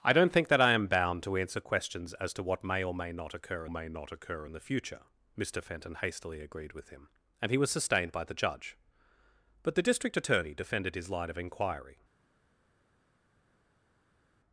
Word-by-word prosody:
"I - - +8
don't 175 +2 +7
think 170 -3 +6
that 145 -2 +7
I 125 -1 +10
am 110 -3 +5
bound 90 -2 +3
to 95 -1 -2
answer 95 -1 -1
questions 85 -1 -3
as 95 -3 -4
to 100 - -6
what 95 0 -2
may 95 0 0
or 90 -1 -3
may 85 -1 -6
not 85 -3 -9
occur 80 - -7
may 80 -1 -7
not 80 -3 -10
occur 75 - -8
in 75 - -14
the 80 - -13
future." - - -4 0.3
Mister - - -4
Fenton - - -11
hastily 80 -2 -5
agreed 75 0 -12
with - - -15
him, - - -21 0.3
and - - -1
he 130 - +4
was 140 -1 +4
sustained 90 - +2
by - - -4
the - - -10
judge. - - -2 0.9
But 160 - -1
the 180 - +4
District 245 -1 +2
Attorney 85 - +2
defended 95 +2 -3
his 90 0 -7
line 85 -3 -4
of 85 - -9
inquiry. 90 0 -5
90 Hz, 190 wpm, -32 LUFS, 85-120 Hz, 0.9 s, I